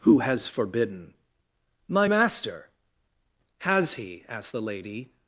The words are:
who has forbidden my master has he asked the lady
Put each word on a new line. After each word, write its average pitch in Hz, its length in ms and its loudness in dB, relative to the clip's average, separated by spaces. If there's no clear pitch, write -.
who 160 180 8
has 127 260 0
forbidden 101 640 -4
my 196 180 2
master 202 640 0
has 190 340 2
he 92 340 -12
asked 113 260 -8
the 113 100 -4
lady 107 500 -8